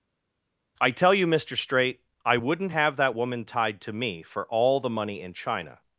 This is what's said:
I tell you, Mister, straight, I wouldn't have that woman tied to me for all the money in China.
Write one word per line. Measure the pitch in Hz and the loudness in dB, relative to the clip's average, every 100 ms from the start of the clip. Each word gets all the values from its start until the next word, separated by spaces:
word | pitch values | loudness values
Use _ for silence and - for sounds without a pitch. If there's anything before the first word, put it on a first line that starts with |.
| _ _ _ _ _ _ _ _ | _ _ _ _ _ _ _ _
I | 127 | 0
tell | 123 180 | 4 4
you, | 202 170 | 6 4
Mister, | 160 - 127 | 2 0 -6
straight, | - 131 127 127 _ _ | 0 2 2 -2 _ _
I | 117 | 0
wouldn't | 120 120 170 190 | 2 2 -2 -2
have | 160 151 135 | 0 0 2
that | 135 | 0
woman | 113 123 123 | 0 -4 -4
tied | 107 123 110 104 | -6 -2 -2 -4
to | - | -10
me | 107 123 85 | -6 -6 -6
for | 78 104 - | -10 -10 -4
all | 113 123 135 | 2 2 2
the | 127 | -2
money | 110 104 98 | -4 -6 -8
in | 90 | -12
China. | - - 107 78 60 _ | -10 -6 -6 -6 -18 _